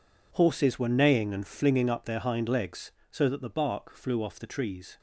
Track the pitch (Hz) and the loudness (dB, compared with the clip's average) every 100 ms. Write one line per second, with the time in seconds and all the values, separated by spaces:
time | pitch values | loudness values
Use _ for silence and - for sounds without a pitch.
0 | _ _ _ - 170 - 139 - 120 123 | _ _ _ 2 2 4 0 2 0 4
1 | 147 127 104 98 98 - 143 131 123 117 | 4 4 0 -6 -8 0 2 2 0 -2
2 | - 113 123 117 117 127 92 - - _ | -4 -4 -2 -2 -2 -2 -4 -10 -18 _
3 | _ - 139 139 127 156 143 104 - - | _ -2 -2 0 -8 -4 -2 -4 -8 -12
4 | - 120 107 - 110 - 113 92 92 - | -4 -4 -4 -8 -10 -6 -6 -6 -14 -20